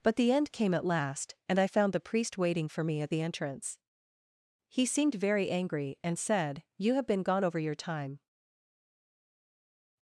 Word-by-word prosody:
But 225 0 +4
the 245 -1 +5
end 290 +2 +3
came 210 -5 +1
at 165 - 0
last, 155 -5 -1
and 190 +1 +3
I 190 - +5
found 205 -1 +3
the 175 - +1
priest 225 +6 -2
waiting 170 -3 +1
for 160 +2 -4
me 155 -2 -1
at 150 - -5
the 160 -1 0
entrance. 160 -4 -5 0.9
He 255 -1 +2
seemed 290 +4 +3
very 200 -1 +2
angry, 160 -6 -3
and 170 0 -1
said, 165 -7 0
"You 215 +5 +2
have 275 -2 0
been 200 -4 +1
gone 190 +1 +2
over 170 -2 +1
your 155 -1 -2
time. 145 -4 -7
180 Hz, 180 wpm, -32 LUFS, 160-210 Hz, 0.9 s, the